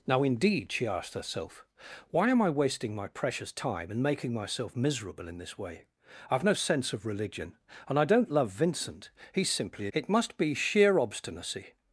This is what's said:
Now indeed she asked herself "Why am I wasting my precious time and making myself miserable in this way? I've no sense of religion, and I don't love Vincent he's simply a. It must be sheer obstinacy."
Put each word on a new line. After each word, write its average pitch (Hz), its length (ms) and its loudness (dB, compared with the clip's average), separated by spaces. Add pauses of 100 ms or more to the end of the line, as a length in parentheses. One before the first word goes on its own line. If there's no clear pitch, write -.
Now 131 160 4
indeed 131 480 2
she - 160 -2
asked 90 260 -4
herself - 520 -8 (440)
"Why 185 200 2
am 254 120 4
I 196 80 4
wasting 135 460 0
my 101 120 -6
precious - 440 -4
time 87 400 -4
and 113 100 -2
making 139 320 0
myself 107 420 -6
miserable 120 520 -2
in 85 100 -10
this 87 200 -12
way? 87 280 -10 (440)
I've 131 140 0
no 196 100 4
sense - 380 0
of 110 140 -8
religion, 101 500 -6 (320)
and 143 120 2
I 151 60 6
don't 220 260 4
love 139 200 2
Vincent 117 600 -2 (220)
he's - 180 0
simply 104 360 -4
a. 101 60 -4
It 156 160 -2
must 214 280 0
be 156 160 2
sheer 202 460 4
obstinacy." 98 760 -4 (180)